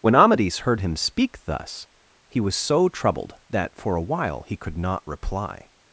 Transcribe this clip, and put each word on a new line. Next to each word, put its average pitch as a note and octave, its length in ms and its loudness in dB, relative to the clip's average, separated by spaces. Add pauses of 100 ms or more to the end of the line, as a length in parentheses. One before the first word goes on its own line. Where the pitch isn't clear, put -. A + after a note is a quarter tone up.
When A2 140 6
Amadis C3 440 6
heard A2+ 220 0
him F2 140 -2
speak - 500 -2
thus, - 420 -8 (400)
he - 120 -2
was G2 160 0
so F3 340 2
troubled - 460 -2 (140)
that F#2+ 260 -4
for G2 200 -2
a E2+ 60 0
while G2+ 440 -4
he G#2 120 -6
could - 200 -10
not F2+ 280 -2
reply. - 680 -8 (220)